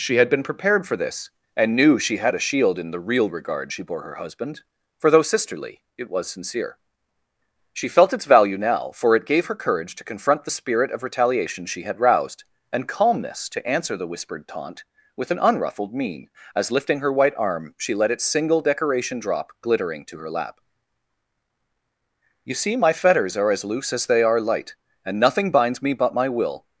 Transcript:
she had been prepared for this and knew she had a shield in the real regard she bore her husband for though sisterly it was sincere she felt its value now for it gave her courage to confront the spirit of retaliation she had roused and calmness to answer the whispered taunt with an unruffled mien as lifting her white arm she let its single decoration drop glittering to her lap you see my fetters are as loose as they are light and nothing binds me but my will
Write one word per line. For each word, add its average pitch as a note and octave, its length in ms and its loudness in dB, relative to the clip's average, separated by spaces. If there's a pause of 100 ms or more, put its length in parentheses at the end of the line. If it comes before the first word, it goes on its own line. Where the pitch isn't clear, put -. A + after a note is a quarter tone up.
she - 140 -2
had A#2+ 160 6
been C#3 100 2
prepared G3 460 0
for A2+ 100 -4
this - 320 -6 (280)
and A2+ 180 2
knew C3+ 240 6
she - 160 -2
had G#2+ 180 0
a F2 60 -4
shield G#2 400 0
in E2 100 -8
the F2 120 -8
real A2+ 260 0
regard D2+ 460 -6
she - 100 -10
bore D#2+ 220 -8
her D#2 100 -12
husband F2+ 480 -10 (380)
for D#3 100 4
though D#3 140 8
sisterly E2 580 -4 (160)
it B2 100 -10
was F2 220 -4
sincere F2+ 480 -8 (960)
she - 140 -8
felt F3+ 260 6
its A3+ 120 -6
value G#2 340 6
now F#2+ 340 -2
for A2+ 220 4
it G#2+ 100 0
gave D#3+ 220 0
her - 80 -6
courage F2 400 -4
to - 80 -16
confront C#3 400 0
the D3+ 80 -10
spirit B2 400 -2
of A#2 120 -6
retaliation A#2+ 600 -2
she F2+ 200 -10
had G2 140 -6
roused G#2 460 2 (260)
and B2+ 160 -4
calmness G3 600 -2
to - 180 -8
answer G2+ 300 -4
the F2 100 -6
whispered E2 400 -10
taunt - 380 -14 (320)
with B2+ 140 -8
an F3+ 80 -2
unruffled G#2 560 -2
mien F#2+ 340 -6 (260)
as G2+ 160 -2
lifting C3+ 300 0
her C#3 120 -2
white C#3 260 2
arm E2 400 -4
she - 160 -4
let G#2+ 160 2
its A#2+ 140 -4
single D#3+ 360 0
decoration C#3+ 580 -2
drop F#2 320 -4 (120)
glittering F#2 420 0
to E2 140 -16
her D#2+ 100 -10
lap D#2+ 320 -6 (1800)
you B2+ 100 -8
see A3 220 -2
my E3 160 4
fetters D3+ 420 2
are G#2 160 2
as G2 140 0
loose A2 300 -4
as A#2+ 100 -4
they A#2 180 4
are A2+ 200 2
light G#2+ 320 -4 (320)
and G2 120 -4
nothing E3 320 2
binds B2 300 2
me C#3 140 -2
but A#2+ 180 0
my B2+ 160 0
will F2 380 -4 (140)